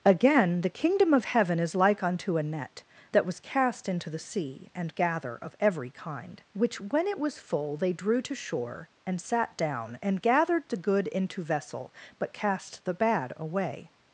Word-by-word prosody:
Again, 195 Hz, -, +6 dB
the 185 Hz, -, +1 dB
kingdom 340 Hz, -, +4 dB
of 265 Hz, -4 st, +5 dB
heaven 190 Hz, -8 st, +3 dB
is 170 Hz, 0 st, -1 dB
like 195 Hz, +2 st, +5 dB
unto 180 Hz, 0 st, 0 dB
a 155 Hz, -, 0 dB
net, 155 Hz, 0 st, -7 dB, 0.3 s
that -, -, +6 dB
was 180 Hz, -1 st, -5 dB
cast 255 Hz, -6 st, 0 dB
into 175 Hz, -3 st, -3 dB
the 160 Hz, -, -6 dB
sea, 180 Hz, -, -7 dB
and 175 Hz, -3 st, -5 dB
gather 165 Hz, -9 st, -1 dB
of 160 Hz, -, -12 dB
every 175 Hz, -12 st, +2 dB
kind: 175 Hz, +8 st, -11 dB
which, 235 Hz, +4 st, 0 dB
when 295 Hz, -, 0 dB
it 405 Hz, -1 st, -2 dB
was 300 Hz, -2 st, -2 dB
full, 145 Hz, 0 st, -3 dB
they 180 Hz, +3 st, +1 dB
drew 215 Hz, +8 st, +1 dB
to 280 Hz, -, -6 dB
shore, 125 Hz, -, -6 dB, 0.2 s
and 185 Hz, -1 st, -2 dB
sat 230 Hz, +5 st, -1 dB
down, 120 Hz, -7 st, -3 dB
and 195 Hz, -2 st, 0 dB
gathered 310 Hz, +6 st, +4 dB
the -, -, -3 dB
good 200 Hz, +2 st, +1 dB
into 190 Hz, 0 st, -3 dB
vessel, 155 Hz, -2 st, -4 dB, 0.3 s
but -, -, -4 dB
cast 200 Hz, -3 st, -3 dB
the 180 Hz, -, -1 dB
bad 200 Hz, -, +1 dB
away. 165 Hz, +3 st, -4 dB
185 Hz, 185 wpm, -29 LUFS, 165-225 Hz, 0.3 s, Again